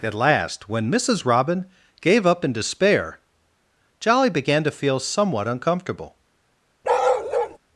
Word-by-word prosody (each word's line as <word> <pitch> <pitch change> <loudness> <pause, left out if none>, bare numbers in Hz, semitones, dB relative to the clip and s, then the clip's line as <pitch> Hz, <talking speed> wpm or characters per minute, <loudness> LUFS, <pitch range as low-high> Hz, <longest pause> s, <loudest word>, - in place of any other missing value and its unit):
At 110 -1 -4
last, - - +1
when 115 +1 -3
Missus 240 - 0
Robin 170 +10 +1 0.3
gave 230 -1 +4
up 175 0 +3
in 130 - -1
despair, 115 - 0 0.8
Jolly 250 +4 +4
began 150 - 0
to 145 - -1
feel 135 -2 -2
somewhat 130 - -1
uncomfortable. 165 +10 -4
150 Hz, 115 wpm, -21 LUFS, 125-190 Hz, 0.8 s, gave